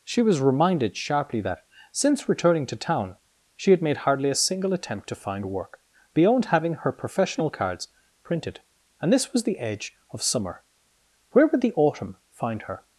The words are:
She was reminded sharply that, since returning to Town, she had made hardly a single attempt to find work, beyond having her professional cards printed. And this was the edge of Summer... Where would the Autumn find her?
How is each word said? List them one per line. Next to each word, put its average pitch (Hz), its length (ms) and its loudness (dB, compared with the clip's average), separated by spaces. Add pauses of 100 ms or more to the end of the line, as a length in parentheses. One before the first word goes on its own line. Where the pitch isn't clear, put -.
She - 180 0
was 202 200 4
reminded 135 560 2
sharply 143 440 -4
that, 95 220 -6 (280)
since - 380 0
returning 170 380 2
to - 80 -8
Town, 110 400 -4 (400)
she - 160 2
had 175 100 6
made 147 160 0
hardly 139 320 0
a 135 60 0
single 190 380 -2
attempt 120 360 -8
to 123 60 -8
find 98 300 -8
work, 95 340 -8 (340)
beyond 214 320 4
having 165 300 0
her - 160 -4
professional 165 580 -2
cards 92 400 -6 (340)
printed. 156 380 -6 (400)
And 156 100 0
this 262 220 0
was 233 100 0
the - 160 -4
edge 107 360 -8 (160)
of 117 100 -10
Summer... 95 420 -4 (680)
Where 302 140 8
would 294 140 0
the - 140 0
Autumn 135 420 0 (160)
find 113 320 -6
her? - 180 -10 (160)